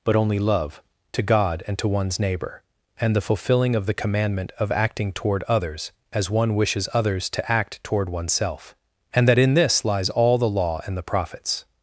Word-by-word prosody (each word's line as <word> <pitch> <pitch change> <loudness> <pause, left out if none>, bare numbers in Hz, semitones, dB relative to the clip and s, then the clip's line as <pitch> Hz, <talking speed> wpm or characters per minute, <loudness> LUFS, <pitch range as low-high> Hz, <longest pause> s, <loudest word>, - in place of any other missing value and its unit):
but 110 - +2
only 105 -2 +2
love 100 -8 -1 0.3
to - - 0
God 100 -6 +2
and 100 -1 -4
to 110 - -1
one's 95 -2 -1
neighbor, 95 -4 -4 0.4
and 115 -2 +1
the 105 - +3
fulfilling 125 +5 +1
of 105 -3 -1
the 110 - 0
commandment 105 -3 -2
of 110 -2 -2
acting 105 -2 -1
toward 100 0 -2
others 85 -10 -2 0.2
as 100 -2 -1
one 110 0 +1
wishes 100 -2 0
others 105 -6 0
to - - -4
act 115 -3 -1
toward 100 -4 -2
oneself 85 -1 -2 0.4
and 125 0 +4
that 125 0 +7
in 130 +2 +5
this 165 -7 +5
lies 100 -3 0
all 120 +1 +4
the 120 -1 +1
law 90 -6 -1
and 95 - -6
the 90 - -5
prophets. - - -3
105 Hz, 195 wpm, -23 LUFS, 95-110 Hz, 0.4 s, that